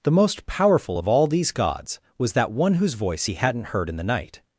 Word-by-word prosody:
The 145 Hz, -, +2 dB
most 200 Hz, +4 st, +3 dB
powerful 185 Hz, -, +2 dB
of 85 Hz, +2 st, -5 dB
all 135 Hz, +8 st, +5 dB
these 165 Hz, +2 st, 0 dB
gods -, -, -3 dB, 0.2 s
was 120 Hz, -2 st, -1 dB
that 115 Hz, -3 st, +1 dB
one 170 Hz, -, +2 dB
whose 185 Hz, -1 st, +1 dB
voice 95 Hz, -7 st, -3 dB
he 105 Hz, -, -1 dB
hadn't 120 Hz, -4 st, -1 dB
heard 90 Hz, -5 st, -3 dB
in 80 Hz, -, -7 dB
the 85 Hz, -, -7 dB
night. -, -, -4 dB
125 Hz, 235 wpm, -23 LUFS, 105-170 Hz, 0.2 s, all